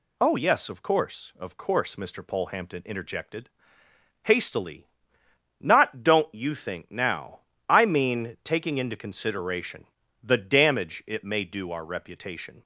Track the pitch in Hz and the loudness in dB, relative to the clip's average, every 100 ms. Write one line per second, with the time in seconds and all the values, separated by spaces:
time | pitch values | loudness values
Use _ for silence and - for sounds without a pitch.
0 | _ _ 269 302 170 175 - 92 - 196 | _ _ 2 2 2 0 0 -10 -2 0
1 | - - - _ 92 - - 180 92 - | 0 -8 -18 _ -14 -8 -2 0 -2 -8
2 | 95 - - 98 85 95 87 90 104 98 | -10 -10 -6 -4 -4 -8 -10 -12 -8 -10
3 | 85 87 - 107 123 _ _ _ _ _ | -8 -10 -8 -14 -14 _ _ _ _ _
4 | _ _ - 240 - 120 87 73 _ _ | _ _ 2 2 4 -4 -6 -12 _ _
5 | _ _ _ _ _ _ 151 240 277 131 | _ _ _ _ _ _ 4 6 6 2
6 | 117 160 151 107 135 147 - 87 - 113 | 6 6 4 -4 -6 -6 -8 -8 -8 -2
7 | 123 82 64 - _ _ - 180 226 151 | -2 -2 -6 -20 _ _ 4 4 6 2
8 | 131 120 113 - - 165 165 139 127 107 | 2 0 -4 -10 -4 -2 -2 -4 -4 -6
9 | 110 - 110 101 90 90 85 - _ _ | -10 -6 -4 -4 -4 -4 -6 -16 _ _
10 | _ _ 113 123 95 135 151 127 85 - | _ _ 2 2 4 6 6 4 -4 -10
11 | - 107 101 104 92 101 90 85 80 87 | -8 -8 -4 -4 -4 -6 -6 -8 -6 -8
12 | - 85 98 82 - 80 | -8 -14 -12 -12 -14 -18